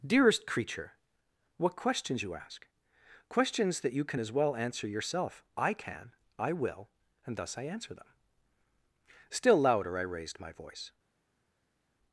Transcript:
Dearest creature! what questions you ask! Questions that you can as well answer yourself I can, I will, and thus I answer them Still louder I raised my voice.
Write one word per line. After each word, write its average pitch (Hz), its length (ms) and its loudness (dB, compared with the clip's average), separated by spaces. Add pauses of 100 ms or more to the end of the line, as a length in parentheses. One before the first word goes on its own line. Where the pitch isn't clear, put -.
Dearest 226 440 6
creature! - 460 -4 (640)
what 175 180 0
questions 139 480 -2
you 92 100 -6
ask! - 340 -14 (640)
Questions 233 520 2
that 127 120 0
you 143 100 0
can 143 160 -4
as 110 140 -4
well 143 240 2
answer 117 320 -4
yourself 110 560 -4 (140)
I 160 160 0
can, - 400 -12 (240)
I 123 160 -2
will, 107 360 -4 (360)
and 120 100 -6
thus - 220 -8
I 117 60 -8
answer 180 300 -10
them - 140 -18 (1200)
Still 226 300 6
louder 101 380 4
I 90 60 0
raised 85 360 -6
my 82 140 -12
voice. - 400 -16 (1200)